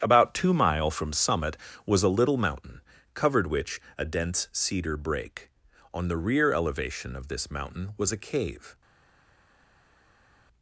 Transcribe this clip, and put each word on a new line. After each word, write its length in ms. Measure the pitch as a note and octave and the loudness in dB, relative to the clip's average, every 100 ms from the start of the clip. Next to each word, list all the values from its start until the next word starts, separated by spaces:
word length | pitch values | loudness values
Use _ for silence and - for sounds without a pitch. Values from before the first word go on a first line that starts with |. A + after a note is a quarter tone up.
About 320 | G#2+ A#2+ - | 8 6 6
two 180 | - F3+ | 2 2
mile 380 | F3 F#2+ D#2 D#2 | 4 4 4 0
from 240 | - D#2 | -2 -4
Summit 440 | D2 - G2+ D2+ - - - | -2 0 0 -2 -6 -18 -14
was 160 | - G2 | 2 4
a 80 | F#2+ | 4
little 280 | G2 B2+ C3+ | 4 2 2
mountain, 440 | F#2+ D2 - - _ - _ | 0 -2 -12 -18 _ -20 _
covered 320 | - D3+ C3+ | 0 2 2
which 340 | E2 D2 - - - - | 2 -2 -4 -10 -14 -8
a 60 | |
dense 420 | D#2 E2 E2+ F2+ - | -4 -2 -2 -4 -6
cedar 460 | - - F#2+ D#2+ D2+ | -4 -2 -2 -2 -4
brake. 540 | D2+ C#2+ A1 - - _ _ _ - | -2 -4 -4 -16 -20 _ _ _ -12
On 140 | F2 F2 | -4 -2
the 100 | E2+ | -2
rear 340 | F2+ C#3 D3 | 0 2 2
elevation 640 | D#2+ E2 C#2+ C2 - B1 | 2 0 -2 -6 -8 -10
of 120 | C2 C2 | -10 -8
this 240 | C#2 - | -8 -6
mountain 420 | D2 C#2 - F#2+ G#2 | -6 -8 -8 -10 -2
was 140 | G#2 | -2
a 60 | G#2+ | -2
cave. 580 | - D3 F2 - - - _ _ _ _ _ _ _ _ _ _ _ _ _ _ _ _ _ _ | -4 -4 -4 -8 -18 -20 _ _ _ _ _ _ _ _ _ _ _ _ _ _ _ _ _ _